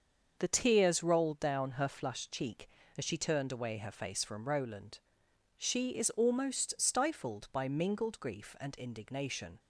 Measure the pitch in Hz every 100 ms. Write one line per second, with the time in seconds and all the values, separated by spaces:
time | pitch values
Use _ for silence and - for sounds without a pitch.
0 | _ _ _ _ 180 - 240 214 180 170
1 | 170 165 160 151 151 139 135 131 143 -
2 | 135 - - - 135 - - - - -
3 | - 160 - 151 131 123 120 107 104 -
4 | 104 95 - 107 120 147 123 101 104 -
5 | _ _ _ _ _ _ - 247 254 -
6 | 226 - 240 247 269 - - - - 254
7 | 294 - 123 104 - 131 131 143 180 208
8 | 226 - 139 95 - - 143 - 123 113
9 | 104 135 139 - 90 92